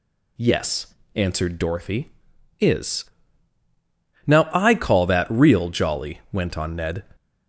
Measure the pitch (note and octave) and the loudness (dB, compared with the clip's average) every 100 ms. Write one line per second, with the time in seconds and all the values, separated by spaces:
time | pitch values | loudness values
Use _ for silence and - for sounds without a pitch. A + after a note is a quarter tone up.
0 | _ _ _ - A#2 F2 - - - _ | _ _ _ -2 0 0 -2 -8 -10 _
1 | _ - F#2+ - F2+ E2+ E2+ E2+ - G#2+ | _ -2 -2 -2 -4 -2 -4 -4 -4 -8
2 | D#3+ _ _ _ _ _ G3 G2+ - - | -8 _ _ _ _ _ 0 0 -4 -10
3 | - _ _ _ _ _ _ _ _ _ | -12 _ _ _ _ _ _ _ _ _
4 | _ _ - D#3 D#3+ F3+ G#3 A#3+ - G2 | _ _ 2 2 4 0 2 2 2 2
5 | F2 F2+ D#2+ A2+ D3+ G2 F2 E2+ D#2+ D2 | 4 0 0 4 6 6 0 -2 -2 -2
6 | D2 E2 _ G2 F2 E2 D#2 E2 D#2+ F2+ | -8 -12 _ -6 -6 -6 -8 -6 -6 -8
7 | - - _ _ | -12 -20 _ _